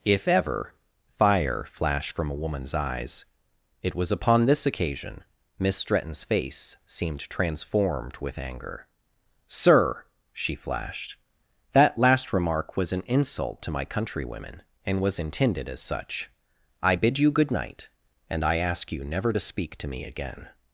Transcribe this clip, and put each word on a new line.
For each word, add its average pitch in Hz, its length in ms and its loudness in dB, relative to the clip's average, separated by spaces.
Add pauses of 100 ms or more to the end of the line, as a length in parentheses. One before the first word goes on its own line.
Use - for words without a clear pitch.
If 101 240 2
ever 76 460 0 (340)
fire 78 600 2
flashed 73 480 -2
from 76 160 -2
a 71 40 -4
woman's 73 380 -4
eyes, 71 520 -2 (580)
it 92 100 -2
was 90 180 0
upon 117 340 4
this 139 200 4
occasion. - 580 -4 (380)
Miss 95 140 2
Stretton's - 480 -2
face - 640 -2
seemed 78 340 -2
transformed 80 1000 -2
with 69 160 -6
anger. 65 500 -10 (580)
"Sir!" 113 600 4 (260)
she - 240 -4
flashed, - 640 -8 (560)
"that 139 240 6
last 127 340 4
remark 85 460 0
was 92 160 0
an 92 140 -4
insult 117 560 0
to 82 80 -4
my 69 120 -2
countrywomen, 58 760 -6 (240)
and 95 160 0
was 98 180 0
intended 78 480 0
as 65 140 -2
such. - 500 -2 (500)
I 92 140 4
bid 117 240 2
you 147 140 4
good 147 180 2
night, 76 400 -6 (400)
and 80 140 -2
I 80 140 2
ask 87 340 -2
you 69 120 -6
never 95 300 -2
to 101 80 0
speak - 380 0
to - 100 -6
me 65 160 -6
again." - 460 -10 (240)